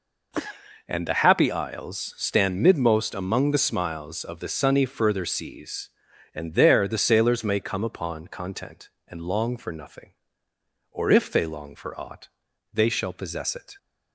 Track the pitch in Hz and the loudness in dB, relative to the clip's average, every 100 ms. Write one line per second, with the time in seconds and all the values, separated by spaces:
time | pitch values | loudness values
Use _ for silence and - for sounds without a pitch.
0 | _ _ _ - - - - - - 87 | _ _ _ -8 -8 -16 -20 -20 -6 -4
1 | 85 80 170 - 135 87 71 - 76 101 | -2 2 4 6 2 0 -4 -8 -10 -10
2 | - - - 110 98 92 143 165 120 110 | -12 -8 0 2 2 4 4 6 4 4
3 | - 104 92 117 143 143 - 107 87 78 | 0 -6 0 0 2 0 -2 -2 -2 -4
4 | 76 82 92 82 87 - 135 139 131 - | -10 -12 -10 -8 -8 0 2 2 0 0
5 | 110 95 87 - 78 64 73 - - _ | 0 0 -4 -6 -8 -12 -14 -14 -14 _
6 | _ _ - - 82 90 160 123 101 107 | _ _ -14 -8 -2 6 6 6 4 0
7 | - 110 117 120 107 101 - 98 110 - | 4 6 6 2 0 -2 -2 -4 -4 -4
8 | 85 80 80 - 92 95 - - - _ | -6 -6 -10 -8 -8 -8 -12 -14 -20 _
9 | _ 85 85 104 120 123 - 80 73 - | _ -10 -2 -2 -2 -4 -8 -10 -12 -18
10 | - _ _ _ _ _ _ _ _ 87 | -20 _ _ _ _ _ _ _ _ -4
11 | 85 208 - 107 82 78 73 71 76 76 | 4 4 4 -2 -2 -6 -12 -12 -12 -10
12 | 69 - - _ _ _ _ 107 113 - | -12 -12 -20 _ _ _ _ 0 2 0
13 | 95 - 87 82 69 - - - _ _ | -6 -6 -8 -6 -6 -8 -14 -20 _ _
14 | _ | _